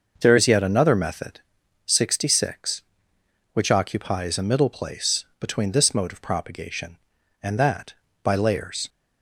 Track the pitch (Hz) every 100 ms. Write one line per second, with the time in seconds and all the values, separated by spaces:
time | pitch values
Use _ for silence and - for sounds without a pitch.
0 | _ _ 120 120 123 104 95 107 156 107
1 | 82 - - - _ _ _ _ - -
2 | 113 - 143 - 95 - - - _ _
3 | _ _ _ _ _ - 104 104 95 107
4 | - 95 87 85 98 135 139 - 78 76
5 | - - - _ - - 101 120 - 107
6 | 90 - - 87 - 90 85 - 85 85
7 | _ _ _ _ 101 107 143 - - -
8 | _ _ 101 98 110 98 - - - _
9 | _ _